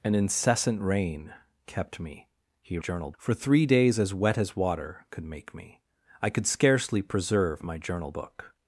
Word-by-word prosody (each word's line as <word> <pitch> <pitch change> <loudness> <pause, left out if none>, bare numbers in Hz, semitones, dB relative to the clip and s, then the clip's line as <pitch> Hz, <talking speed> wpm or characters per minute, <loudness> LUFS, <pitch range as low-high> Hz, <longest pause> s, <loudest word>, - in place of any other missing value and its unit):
"An 105 -1 +1
incessant 105 +2 +2
rain 90 -6 -2 0.4
kept - - -8
me," 80 -4 -13 0.4
he 85 - -6
journal, 85 -3 -6
"for 120 - -1
three 145 +6 +4
days 125 -4 +5
as 100 -2 0
wet 105 +4 +1
as 105 -3 -2
water 90 -5 -4
could - - -12
make 75 -2 -14
me. - - -19 0.4
I - - +1
could - - -3
scarcely 130 -7 +3
preserve 95 -4 -1
my 80 -2 -8
journal 85 -3 -7
book." 75 - -12
100 Hz, 165 wpm, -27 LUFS, 85-110 Hz, 0.4 s, days